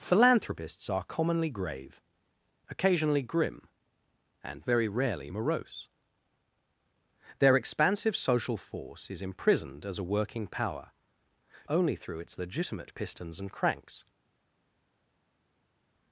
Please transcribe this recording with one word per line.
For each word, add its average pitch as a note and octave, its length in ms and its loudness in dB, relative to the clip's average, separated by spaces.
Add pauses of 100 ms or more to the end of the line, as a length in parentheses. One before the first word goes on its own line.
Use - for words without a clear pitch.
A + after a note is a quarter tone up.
Philanthropists F#3+ 880 2
are F#2+ 140 0
commonly E3 460 0
grave, D#2 520 -6 (720)
occasionally D#3 500 2
grim, A#2 400 -2 (800)
and C#2+ 240 -8
very A#2 260 2
rarely G2 440 -2
morose. A#2 600 -4 (1500)
Their C3+ 180 8
expansive F3+ 600 2
social A#2+ 420 0
force - 540 -10
is F#2+ 100 -6
imprisoned F#2+ 640 0
as G2 140 -4
a F#2+ 40 -2
working G#2 440 -2
power, D#2 420 -4 (760)
only D#3+ 280 2
through E2 240 -8
its - 180 -10
legitimate F#2 560 -6
pistons F2 460 -8
and G2 120 -6
cranks. - 540 -4 (2000)